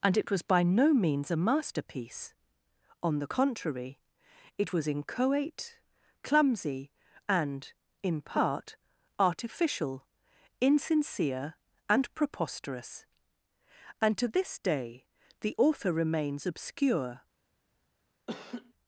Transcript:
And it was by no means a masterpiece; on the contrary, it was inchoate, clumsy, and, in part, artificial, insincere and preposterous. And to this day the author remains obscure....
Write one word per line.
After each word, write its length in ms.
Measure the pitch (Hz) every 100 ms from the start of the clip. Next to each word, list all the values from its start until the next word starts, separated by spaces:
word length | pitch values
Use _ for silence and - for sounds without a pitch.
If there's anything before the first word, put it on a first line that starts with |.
And 140 | 196 196
it 140 | -
was 100 | 190
by 220 | - 180
no 300 | 175 196 294
means 360 | 277 170 143 143
a 60 | 160
masterpiece; 960 | 190 294 - - - 139 117 - - _ _ _ _ _ _ _
on 160 | 170 147
the 80 |
contrary, 760 | 185 - 277 233 170 127 127 135 _ _ _ - - -
it 160 | 196
was 140 | 175 151
inchoate, 920 | 147 - - 262 285 277 - - - _ _ _ _
clumsy, 680 | - 302 285 226 151 135 143 _ _ - -
and, 440 | 185 147 139 - _ _ _
in 180 | 190 156
part, 560 | - 311 185 139 - - _ _ _ -
artificial, 880 | 190 170 233 - 339 - 139 131 _ _ _ _ _ _
insincere 920 | 262 285 - 311 294 - 151 131 147 - _ _ -
and 240 | 226 262
preposterous. 920 | - 294 - 165 - - 127 - - _ _ _ _ _ _ _ - - -
And 160 | 220 214
to 100 | 233
this 300 | 349 370 -
day 480 | 190 143 120 120 _ _ _ _
the 140 | 214 -
author 360 | 285 302 196
remains 540 | 160 160 160 147 143 180
obscure.... 720 | - - - 277 180 123 123 _ _ _ _ _ _ _ _ _ _ - - - 240 - _